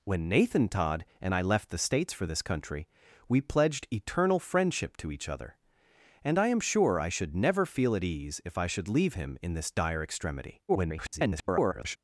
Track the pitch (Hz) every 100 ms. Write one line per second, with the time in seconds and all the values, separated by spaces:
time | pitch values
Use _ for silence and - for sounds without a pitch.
0 | - 90 82 117 240 - 113 98 80 80
1 | - _ 92 92 92 107 - 85 - 131
2 | 180 - 85 78 - 82 - 73 76 _
3 | - - - 127 139 151 156 139 - 107
4 | - - 185 185 - 180 185 - 87 -
5 | 80 73 - 69 60 - _ _ _ _
6 | - _ 143 170 226 240 - 214 165 87
7 | 80 - 82 82 135 196 180 - 123 104
8 | 87 76 71 - - - 87 - 87 123
9 | 185 95 69 67 87 80 78 - 82 80
10 | 78 - 82 69 - - - 175 85 80
11 | - - 98 - - 92 107 - - -